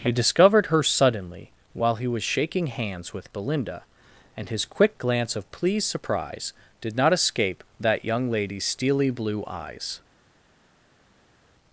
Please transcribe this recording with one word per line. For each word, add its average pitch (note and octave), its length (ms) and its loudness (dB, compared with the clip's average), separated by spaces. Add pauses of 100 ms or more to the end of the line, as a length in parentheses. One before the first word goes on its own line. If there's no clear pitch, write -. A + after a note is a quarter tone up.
He B2 80 2
discovered F3+ 560 6
her D#3+ 140 4
suddenly G2 680 2 (220)
while A#2 220 0
he A#2+ 120 -4
was A#2 160 -2
shaking D#3+ 440 -2
hands G2+ 460 -6
with - 200 -12
Belinda, G#2 480 -4 (540)
and A2 140 -10
his A2 160 -4
quick - 320 2
glance A#2+ 380 -2
of G#2 160 -8
pleased G3+ 360 -2
surprise - 680 -4 (260)
did A2 160 -6
not C#3 160 4
escape G#2 520 0 (160)
that G#2+ 240 0
young A#2+ 260 -2
lady's G2+ 340 -2
steely C#3 460 0
blue G#2+ 380 -4
eyes. D#2 500 -10 (1700)